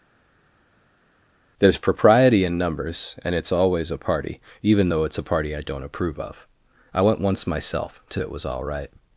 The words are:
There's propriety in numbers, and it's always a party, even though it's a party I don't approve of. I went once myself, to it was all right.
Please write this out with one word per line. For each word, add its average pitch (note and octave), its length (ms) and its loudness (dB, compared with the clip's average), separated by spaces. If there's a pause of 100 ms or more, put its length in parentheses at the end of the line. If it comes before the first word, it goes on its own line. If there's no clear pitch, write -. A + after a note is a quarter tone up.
(1600)
There's G2 200 4
propriety A2+ 680 4
in F2 140 -2
numbers, E2 640 -4
and F2+ 100 -2
it's E2 160 -2
always F2 400 0
a D#2 60 -4
party, - 440 -4 (220)
even G2+ 280 4
though D#2+ 160 0
it's D2+ 120 -4
a F#2 60 -4
party D#2 320 -2
I D2 60 -8
don't C#2 240 -8
approve D2+ 340 -6
of. - 260 -12 (480)
I F#2 80 0
went G#2 200 2
once G2 260 0
myself, - 640 -4
to F#2+ 120 -6
it - 100 -6
was D2+ 140 -8
all C2 200 -6
right. D2 260 -8 (260)